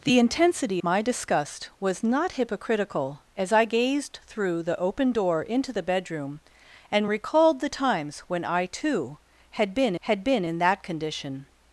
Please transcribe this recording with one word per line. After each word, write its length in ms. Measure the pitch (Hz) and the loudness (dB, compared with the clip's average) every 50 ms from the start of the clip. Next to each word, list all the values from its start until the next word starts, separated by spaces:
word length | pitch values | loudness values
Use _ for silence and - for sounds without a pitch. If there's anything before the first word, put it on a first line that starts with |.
| - | 2
The 140 | 247 247 | 4 6
intensity 640 | 247 233 233 - - 330 349 349 - 285 208 196 175 | 6 6 4 4 4 4 4 4 2 -2 -2 -2 -2
my 180 | - - 180 202 | 0 2 0 2
disgust 720 | 220 247 240 - - - 196 156 147 - - - - - - _ | 0 0 -2 -4 -2 0 0 0 0 -2 -10 -14 -16 -16 -10 _
was 240 | 190 190 185 - | -2 -2 -2 0
not 300 | - 226 247 285 339 370 | 0 0 0 0 0 -2
hypocritical 880 | - - 240 233 208 185 - - 226 208 196 - - 165 135 135 147 - _ _ _ | -2 -2 -2 -2 -4 -8 -2 -2 0 0 -2 -2 -2 -2 -2 -2 -6 -12 _ _ _
as 160 | - 190 180 | -6 0 4
I 140 | 220 220 226 | 4 4 4
gazed 520 | 214 226 233 240 262 277 285 277 - - - - | 4 2 0 2 2 0 -2 -4 -6 -16 -20 -20
through 380 | - - 214 202 180 170 170 165 | -12 -6 -4 -2 -2 -2 -2 -2
the 140 | 170 170 - | -2 -2 0
open 320 | 180 185 - - 269 254 | -2 -2 0 0 0 0
door 320 | 233 233 196 180 165 156 - | 2 2 0 2 0 0 -2
into 280 | - 226 262 269 - | -2 -2 -2 -2 -2
the 120 | 233 202 165 | -6 -4 -2
bedroom 560 | 175 180 190 180 - 165 151 143 139 147 151 _ - _ - - - - - - _ | 0 -2 -2 -2 -4 -8 -6 -6 -8 -10 -12 _ -20 _ -20 -20 -20 -20 -20 -10 _
and 180 | - 208 208 | 0 0 2
recalled 540 | 208 208 214 - - - 311 320 320 320 262 | 2 -2 -2 -2 2 4 6 6 6 4 2
the 80 | 302 277 | -4 -6
times 520 | - - 277 262 220 165 147 147 - - | -4 0 0 0 2 0 -2 -6 -10 -12
when 240 | - - 180 175 151 | -8 -4 -4 -2 -2
I, 200 | 107 170 180 185 | 0 0 0 -2
too, 540 | 185 - - - 311 277 175 139 113 147 - _ _ _ _ _ _ | -2 -6 -4 -2 0 0 0 -2 -4 -8 -16 _ _ _ _ _ _
had 240 | - - 214 196 190 | -2 -2 -2 0 2
been 200 | 262 269 226 180 165 | 0 2 2 0 -2
had 240 | - - 214 196 190 | 0 -2 -2 0 2
been 200 | 269 269 220 180 | 0 2 2 0
in 140 | 165 165 | -2 0
that 240 | 170 175 180 196 196 | 2 2 2 2 2
condition. 640 | - - 165 156 156 156 151 - - 143 135 135 143 _ _ _ _ _ | -4 -8 -6 -4 -4 -6 -6 -8 -8 -8 -10 -10 -12 _ _ _ _ _